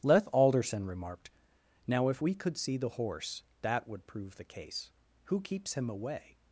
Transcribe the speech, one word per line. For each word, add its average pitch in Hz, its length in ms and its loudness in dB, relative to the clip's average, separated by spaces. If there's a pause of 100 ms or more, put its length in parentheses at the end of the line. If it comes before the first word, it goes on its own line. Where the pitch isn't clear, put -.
Leth 165 300 6
Alderson 131 540 4
remarked:" 90 420 -8 (580)
Now, 127 220 4
if 131 140 -2
we 175 120 0
could 180 220 -4
see 131 220 -4
the 123 180 -4
horse, 98 480 -6 (160)
that 113 260 -2
would 101 220 -12
prove 98 300 -10
the - 80 -16
case. - 480 -14 (320)
Who 196 180 -2
keeps 190 320 -8
him 123 160 -2
away? 110 480 -8 (140)